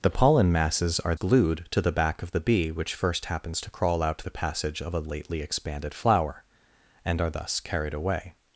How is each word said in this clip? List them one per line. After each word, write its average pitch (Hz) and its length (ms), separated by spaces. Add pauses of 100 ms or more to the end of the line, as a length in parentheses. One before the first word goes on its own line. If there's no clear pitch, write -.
The 92 80
pollen 123 420
masses 82 480
are 85 140
glued 85 560
to 101 120
the 87 100
back 80 320
of 85 80
the 87 80
bee 82 320
which 80 240
first - 300
happens 82 360
to - 80
crawl 85 320
out 78 200
the - 100
passage 76 500
of 80 120
a 85 60
lately 76 420
expanded 76 540
flower, 85 480 (640)
and 85 160
are 82 100
thus - 300
carried 76 320
away. 82 420 (200)